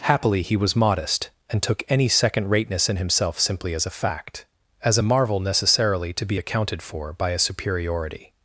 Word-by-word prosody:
Happily 115 -10 +2
he 95 +5 -1
was 100 -3 +1
modest, 105 -5 +1 0.2
and 105 - -2
took 115 - -1
any 135 -2 +3
second 110 -3 +2
rateness 105 -4 +1
in 105 - -2
himself 90 -1 0
simply 90 -3 0
as 80 - -1
a - - -6
fact, - - -7 0.4
as 115 -1 +3
a 115 - +2
marvel 115 -3 +2
necessarily 95 -2 +2
to 90 - -4
be 100 -2 -3
accounted 105 +3 -3
for 75 0 -10
by 90 0 -3
a 90 0 -3
superiority. 85 -3 -3
100 Hz, 185 wpm, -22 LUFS, 90-110 Hz, 0.4 s, any